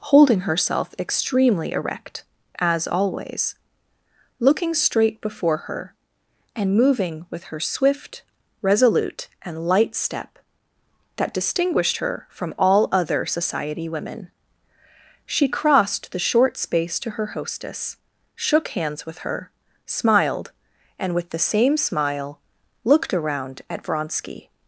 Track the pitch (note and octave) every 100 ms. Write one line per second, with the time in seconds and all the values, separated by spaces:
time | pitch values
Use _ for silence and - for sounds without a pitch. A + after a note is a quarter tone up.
0 | - C#4+ C#4+ G3 F3+ E3 - C3+ C#3+ -
1 | F3+ - - C4 C4 F3+ D3+ - - -
2 | - - _ _ _ - F3 E3+ - F#3
3 | G3 - - - - - _ _ _ _
4 | _ _ _ _ A#3+ D4 E4 D#4+ - A3+
5 | A3 A3 G#3+ - E3+ D#3 - - F#3 _
6 | _ _ _ _ _ - F#3+ G3+ C4+ A#3+
7 | F3+ D#3+ E3+ E3+ - D#3 - - C4+ C#4
8 | - - _ _ _ _ F#3+ G#3 B3+ E3
9 | F#2+ - - _ F#3 D#3+ E3 F#3+ A3+ -
10 | - C#3 - _ _ _ _ _ _ _
11 | _ - - F#3+ - - F4+ D4+ - -
12 | - F2+ - - E3 - F#3 G3 A3 F#3+
13 | D#3+ D3 - - - C#3 D3 D3+ E3 D#3
14 | - - F3 _ _ _ _ _ _ _
15 | _ _ - - C4+ - D4+ C4+ G3+ -
16 | - F3+ - A#3 B3+ - - E3+ E3+ -
17 | A3 A3 G#3+ - D3 - - - - -
18 | _ _ _ - - D#4 D#4+ - D#3 D3+
19 | - E3 - - F3+ _ _ _ - -
20 | A3 G#3 D3+ B2+ - _ _ _ _ -
21 | F#3 F3 E3+ E3 - G#3 C4 D4+ - D#3+
22 | C#3+ C#3+ C#3 D3+ _ _ _ _ A3+ D#4
23 | - F3+ D#3 C#3+ C3+ C3 - E3 - D#3
24 | D#3 - - - - _